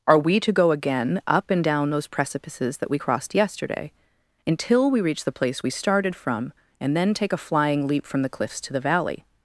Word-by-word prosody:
Are 155 0 +9
we 165 +8 +4
to 215 - +2
go 180 -5 +5
again 140 +3 -1
up 195 +2 +2
and 180 -4 +2
down 150 -2 +2
those 150 0 -2
precipices 140 -2 -4
that - - -5
we 145 +1 0
crossed 145 - -2
yesterday, 205 -1 -1 0.5
until 240 - +3
we 250 -4 +3
reach 160 -6 -1
the - - -2
place 130 0 -3
we 125 - -1
started 195 +4 +1
from, 125 -2 -4 0.3
and 140 +3 0
then 185 +5 +3
take 205 -2 -2
a 185 - +1
flying 150 -3 +1
leap 145 0 -1
from 135 - -2
the 135 - -1
cliffs - - -6
to - - -8
the - - -1
valley? - - -1
155 Hz, 215 wpm, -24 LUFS, 140-190 Hz, 0.5 s, Are